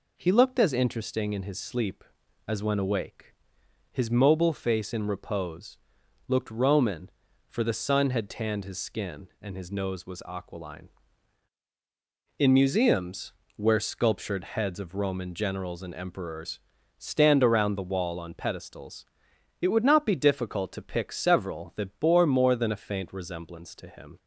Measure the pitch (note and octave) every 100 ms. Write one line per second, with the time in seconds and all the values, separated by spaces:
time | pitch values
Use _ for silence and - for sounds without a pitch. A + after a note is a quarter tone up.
0 | _ _ F3+ G#3 B3+ C4 F#3 B2+ B2 A#2
1 | - A2+ G#2+ G#2 F#2+ F#2 - A#2+ G#2 -
2 | - _ _ _ - G#2+ G#2+ G2+ G2 G2+
3 | D#2 _ - _ _ _ _ _ _ -
4 | A#2 A#2+ C#3 D#3 E3+ D3+ A#2+ A2 G#2 A2+
5 | G#2 G2 - G#2 F2+ E2 - - _ _
6 | _ _ - C3 - A2+ C3 D3 A#2 E2
7 | F#2+ _ _ _ _ - A2+ A2 - C#3
8 | C#3 B2+ G#2 - A2 G#2+ F#2+ F#2 - A2
9 | F#2+ D2+ G2+ _ G#2 F#2+ F2+ G2 G2 F#2+
10 | - F2+ - F2+ - E2+ D#2 D#2 D#2+ _
11 | _ _ _ _ _ _ _ _ _ _
12 | _ _ _ _ C#3 C3 C3+ E3+ C4 G2+
13 | F2+ F#2+ - _ _ - G#2+ G#2+ - -
14 | A#2 G#2 - G2 F#2 - G2+ F#2 F2+ G2
15 | G2+ F#2 F#2 F2 G2+ F#2+ F#2 F2 F2+ D#2+
16 | F#2 F#2+ E2+ D#2+ D#2+ - _ _ _ _
17 | - - D3+ C#3+ B2 A2+ G#2 G2+ F2+ F#2+
18 | F2 F2 E2+ E2+ A#2 F#2 - D#2 C#2 -
19 | _ _ _ _ _ _ F#3 A3 A#3+ D4+
20 | D4 D#3 C#3+ - A2+ G#2 F#2+ - - A#2
21 | - - - E3 F#2+ D#2+ E2+ - G2 _
22 | D#3+ F3 E3 B2+ B2+ B2 A2+ G#2 - G2
23 | F#2 F#2+ F2 E2+ E2 E2+ E2+ - E2 -
24 | D2 -